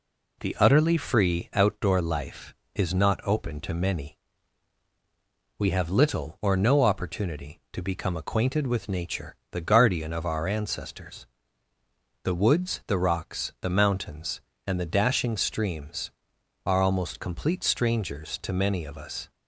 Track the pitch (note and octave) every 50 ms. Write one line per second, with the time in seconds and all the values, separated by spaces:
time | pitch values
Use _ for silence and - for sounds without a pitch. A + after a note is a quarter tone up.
0 | _ _ _ _ _ _ _ _ - F#2+ - - G#2 A2+ C3+ D3+ D#3 E3 E3+ D#3
1 | - - - A#2 F#2+ F2+ F2 E2+ - - - G2+ G2 G#2+ - _ - G2 F#2+ F#2
2 | E2+ E2 D#2+ D2 C#2+ C#2 - - - - - _ _ _ _ - F#2+ E2 F2+ F#2
3 | G2+ G2+ F#2+ - - G2 G#2 A2 - E2 D2+ D2 - - E2+ E2+ F2+ F#2+ F#2+ D#2
4 | D2 D2 - _ _ _ _ _ _ _ _ _ _ _ _ _ _ _ _ _
5 | _ _ _ _ _ _ _ _ _ _ _ _ G#2 F#2 E2+ F#2 F2 E2 F#2 G#2+
6 | D3 D3 - E2+ C#2+ D#2 - _ - G2+ F#2+ F#2 G2 A#2 C#3 D3 C3 G#2+ F#2+ -
7 | F2+ F2 - - G#2 F2 D#2+ C#2+ C#2+ D2+ D#2 _ _ _ - - F2 F#2+ F#2 -
8 | - F#2+ F2 D#2+ - - - A2 A#2 C3 - D#3 C#3+ B2+ A#2+ A2+ - - F#2+ F#2
9 | E2+ - - - - - - _ _ _ - F2+ D#2+ - G#2+ A2+ B2 A2 F#2 E2
10 | D#2 D#2 E2 E2 D#2+ E2+ D#2+ D#2 D#2+ F2+ G#2 A2 G#2+ - - - - - - -
11 | E2+ - - - - _ _ _ _ _ _ _ _ _ _ _ _ _ _ _
12 | _ _ _ _ _ G#2+ F2+ F2 G2 A2+ D3+ F3 F3+ F3+ - - - - G#2 F2+
13 | F2+ F2+ E2+ E2+ - _ - - - - _ _ - F2+ F2+ G2+ G#2 G2+ G2 F#2+
14 | - - D#2 D#2+ D#2+ - - - _ _ _ _ _ - F#2+ F2 F2 E2+ - G2
15 | G#2 B2 C3 - - A#2 A2+ G#2 - - - A2+ G#2+ F#2+ E2 D2+ D2 D2 - -
16 | - - _ _ _ _ _ _ _ _ _ _ _ F#2+ F#2 F#2 F#2+ F#2+ F#2+ F#2+
17 | F2+ - - - - F2 E2+ - - D#3 F3+ F3+ - - - - B2 A#2 A#2 A2+
18 | G2 - D2 C#2+ - - - - - - F#2 F#2 F#2+ G2+ G2+ F2+ D#2 C#2+ C#2+ C#2+
19 | D2+ - - - - _ _ _ _